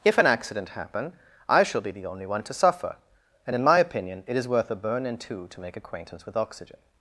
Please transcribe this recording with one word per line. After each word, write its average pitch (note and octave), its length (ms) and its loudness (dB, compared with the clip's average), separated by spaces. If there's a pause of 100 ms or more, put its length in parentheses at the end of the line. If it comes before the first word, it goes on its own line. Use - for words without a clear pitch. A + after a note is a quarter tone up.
If G#3+ 140 6
an - 80 6
accident G#2+ 440 0
happen, A2 440 -8 (340)
I D#3+ 160 6
shall C3 180 -2
be G2 100 -6
the F#2 140 -12
only F#2+ 200 -10
one G#2 180 -4
to - 100 -12
suffer; - 420 2 (500)
and, B2+ 100 -4
in B2 100 0
my E3 160 6
opinion, F#2+ 480 -2
it B2 100 -4
is B2 100 -2
worth A#2+ 240 0
a A2+ 40 -2
burn A2+ 320 -4
and A#2+ 120 -6
two F#2 300 -12
to - 120 -16
make F2+ 160 -12
acquaintance E2+ 500 -14
with G#2 120 -6
oxygen. - 400 -6 (240)